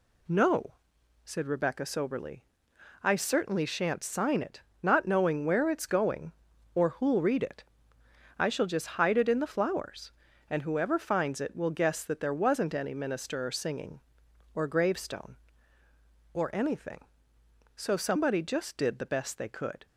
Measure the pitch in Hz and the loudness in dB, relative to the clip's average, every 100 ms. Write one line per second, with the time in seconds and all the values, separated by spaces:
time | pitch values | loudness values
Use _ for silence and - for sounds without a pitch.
0 | _ _ - 175 311 339 - _ _ _ | _ _ -2 4 4 2 -2 _ _ _
1 | _ _ - - 139 143 143 - 139 160 | _ _ -8 -6 -4 0 0 -2 -4 -4
2 | 139 127 73 123 _ _ _ _ - - | -4 -4 -8 -12 _ _ _ _ -20 -2
3 | 190 196 - 285 - 190 151 - 175 143 | 0 2 2 0 2 0 0 -2 -2 -2
4 | - - 233 254 127 - _ _ 180 294 | -4 -2 2 0 -2 -10 _ _ 2 2
5 | - 190 180 151 147 196 311 311 - 190 | 4 2 4 2 2 2 2 -2 0 0
6 | 208 - 160 _ _ _ - 175 170 - | 0 -2 -10 _ _ _ -4 0 0 2
7 | 262 226 165 254 - - - _ _ _ | 2 4 4 2 -2 -8 -20 _ _ _
8 | _ - - - 185 - 196 165 - - | _ -20 -20 0 0 2 0 0 -4 2
9 | 175 220 233 233 302 - 233 381 - - | 4 4 4 2 0 -2 0 -2 -6 -16
10 | - _ _ _ _ 151 147 156 185 330 | -20 _ _ _ _ -4 -2 -2 0 -2
11 | - 196 147 139 139 - 170 165 160 156 | 0 0 0 -2 -6 -2 -2 2 2 0
12 | - 151 147 143 226 277 165 151 139 135 | -6 -4 -2 2 2 2 0 -2 -4 -4
13 | 139 131 - 135 127 - 165 135 - - | -4 -4 -4 -4 -4 -4 -4 -6 -8 -14
14 | _ _ _ - - - 151 160 180 185 | _ _ _ -20 -8 -4 0 4 4 2
15 | - - - - - _ _ _ _ _ | -6 -10 -10 -20 -20 _ _ _ _ _
16 | _ _ _ 170 160 190 285 220 - - | _ _ _ -2 -2 0 0 -2 -6 -12
17 | - _ _ _ _ _ _ - - 196 | -16 _ _ _ _ _ _ -8 -2 0
18 | - 202 302 190 160 285 - - 131 127 | 2 2 4 2 0 -4 -4 0 0 0
19 | 131 135 127 - 117 - 135 - - | -2 -2 -2 -8 -10 -6 -8 -8 -16